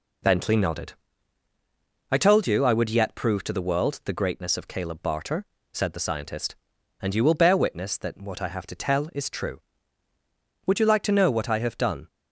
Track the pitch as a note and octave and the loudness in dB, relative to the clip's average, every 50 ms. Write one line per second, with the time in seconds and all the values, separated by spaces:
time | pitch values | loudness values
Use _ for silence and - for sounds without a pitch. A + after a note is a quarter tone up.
0 | _ _ _ _ - G2+ F#2 F2+ - - A2 A2 G2 E2+ E2 D#2 D2 - - _ | _ _ _ _ 2 2 2 2 2 2 2 2 2 0 -2 -4 -10 -12 -14 _
1 | _ _ _ _ _ _ _ _ _ _ _ _ _ _ _ _ _ _ _ _ | _ _ _ _ _ _ _ _ _ _ _ _ _ _ _ _ _ _ _ _
2 | _ _ C3 C3+ - G3 G#3 A3 G#3 - G#2 A#2 C#3 B2+ A2+ A2+ A#2 A2 A2 A2+ | _ _ -2 4 6 6 6 6 4 2 2 2 4 2 4 2 2 2 2 2
3 | A2 - _ - - A#2 G#2 G2 - - F#2+ F#2+ F2 F2+ F2 F2 G2+ C#3 D3+ - | 2 2 _ -2 0 0 0 0 -2 -4 -4 -2 -2 0 0 2 0 0 -2 -4
4 | _ - F#2 - G2+ F2+ F2+ _ F2+ F2 - F2+ - - - F#2+ F2 E2 E2 D#2 | _ -8 -4 -2 -2 -2 -2 _ -6 -6 -6 -6 -6 -8 -6 -6 -4 -4 -6 -4
5 | - E2 D#2 D2+ - - D3+ F#3+ G#3 _ _ _ _ _ _ - G2 F2 - - | -2 -2 -2 -2 -4 -6 -6 -6 -6 _ _ _ _ _ _ -4 -4 -4 -4 -4
6 | - - D#2+ D2 D2 - D#2 D2+ - - - _ _ _ _ _ _ _ _ _ | -4 -4 -4 -6 -6 -8 -8 -8 -8 -10 -10 _ _ _ _ _ _ _ _ _
7 | - G2 F#2+ G#2+ A#2 D3 E3 - E3+ F3 G3 F3 B2 - - E2 F#2 G#2 - - | -4 -2 0 2 2 2 4 4 4 4 4 4 0 0 -2 -6 -8 -8 -8 -6
8 | - F2+ - - G2 G2+ F#2 - G2 E2+ F#2 F#2+ - - F2+ - - - C#3 C#3 | -6 -8 -8 -8 -10 -10 -8 -6 -6 -6 -6 -8 -8 -8 -12 -8 -2 -2 0 -2
9 | D3 E3 - - - - - - - D#2 C2+ C2+ _ _ _ _ _ _ _ _ | -2 -4 -8 -8 -8 -8 -8 -6 -6 -6 -8 -10 _ _ _ _ _ _ _ _
10 | _ _ _ _ _ _ _ _ _ _ _ _ _ - G3 - A3 G#3+ G#3+ G#3 | _ _ _ _ _ _ _ _ _ _ _ _ _ -2 2 2 4 4 4 2
11 | - - G3+ G3+ G3 D#3 A#2 A2 G#2+ B2 A2 A2 A#2 A#2+ - - B2+ A2 E2+ C#2 | 2 2 4 4 4 4 2 0 0 0 -2 0 0 -4 -2 0 -2 -2 -2 -4
12 | D2+ _ _ _ _ _ | -10 _ _ _ _ _